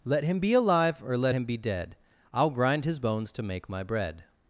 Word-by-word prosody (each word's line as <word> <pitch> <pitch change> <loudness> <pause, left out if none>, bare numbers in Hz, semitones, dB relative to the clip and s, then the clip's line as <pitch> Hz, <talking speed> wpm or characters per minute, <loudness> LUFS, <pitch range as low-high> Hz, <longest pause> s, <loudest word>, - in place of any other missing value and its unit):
Let 145 +3 +1
him 180 +4 0
be 200 +5 +2
alive 170 -9 +4
or 125 -1 -1
let 130 +1 +2
him 125 -1 -1
be 120 0 -3
dead, 95 -7 -5 0.4
I'll 150 +6 +4
grind 135 +2 +2
his 160 -2 -2
bones 110 -2 -2
to 125 - -6
make 95 -3 -7
my 95 0 -6
bread. 95 -6 -4
125 Hz, 225 wpm, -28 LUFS, 110-155 Hz, 0.4 s, alive